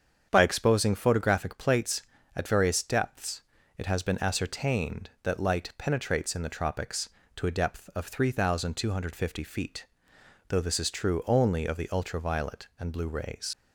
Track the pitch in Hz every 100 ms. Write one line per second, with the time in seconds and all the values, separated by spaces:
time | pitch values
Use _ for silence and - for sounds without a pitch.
0 | _ _ _ 190 90 - 113 110 107 98
1 | 123 113 107 98 117 - - 123 113 -
2 | _ _ _ - - 104 92 85 - 117
3 | - - - - _ _ _ - - 92
4 | 95 92 95 - 92 - 139 120 76 80
5 | 92 _ 92 87 95 90 - - - 143
6 | - 80 - 90 80 - 80 - - -
7 | - _ _ - 90 87 85 - - -
8 | - - 131 123 92 85 87 82 113 95
9 | 87 - 87 - 78 - - - - _
10 | _ - - _ _ 95 87 85 82 -
11 | 98 85 - 123 120 82 80 82 85 92
12 | 87 85 82 80 69 - - _ 87 82
13 | 82 76 - - - - _